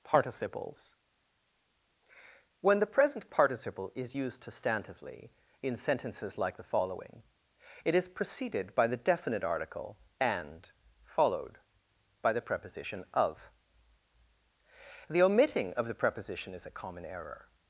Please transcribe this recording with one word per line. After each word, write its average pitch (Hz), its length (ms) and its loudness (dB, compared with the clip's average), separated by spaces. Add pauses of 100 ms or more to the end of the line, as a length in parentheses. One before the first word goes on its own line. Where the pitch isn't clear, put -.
PARTICIPLES. - 920 -2 (1700)
When 202 180 6
the 208 60 4
present 269 440 2
participle 120 680 2
is 127 200 -6
used 135 280 -4
substantively, 95 880 -6 (320)
in 127 140 -2
sentences 117 640 -4
like 92 220 -2
the - 120 -18
following, 92 540 -2 (600)
it 170 120 2
is 180 120 4
preceded - 680 -4
by 117 120 6
the 120 100 0
definite 120 460 0
article 85 540 -4 (220)
and 87 520 -2 (320)
followed 92 560 0 (600)
by 113 120 2
the 117 80 0
preposition 92 720 -6
of. 92 360 0 (1600)
The 170 120 6
omitting 196 520 4
of 117 140 0
the 113 60 -4
preposition 98 600 -2
is 87 120 -12
a 90 60 -12
common 87 340 -12
error. 80 440 -12 (200)